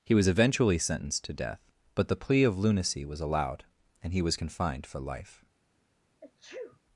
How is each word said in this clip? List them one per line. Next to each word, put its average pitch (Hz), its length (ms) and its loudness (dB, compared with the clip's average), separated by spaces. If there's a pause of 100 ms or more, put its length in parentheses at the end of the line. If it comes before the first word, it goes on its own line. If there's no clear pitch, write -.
He - 100 2
was 101 140 6
eventually 110 500 4
sentenced - 480 -4
to - 80 -10
death, 60 340 -8 (280)
but 98 120 0
the - 80 0
plea 135 280 2
of 107 140 2
lunacy 95 480 0
was 73 160 -8
allowed, 73 440 -2 (360)
and 87 120 -6
he 92 80 0
was 82 160 0
confined 76 520 -4
for 67 140 -10
life. 67 420 -10 (1500)